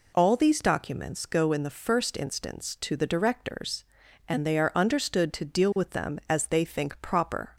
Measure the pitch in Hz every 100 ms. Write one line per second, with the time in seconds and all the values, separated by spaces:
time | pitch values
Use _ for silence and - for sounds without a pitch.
0 | _ - 175 247 311 302 196 151 - 135
1 | 67 - - 165 160 147 147 - - 233
2 | - - 143 - - - - - - 147
3 | 156 170 214 247 - - - - _ _
4 | - - - - 151 156 156 175 208 285
5 | - 190 165 - 151 180 190 196 175 -
6 | - 147 - 156 - 165 165 - 147 -
7 | - 180 165 - -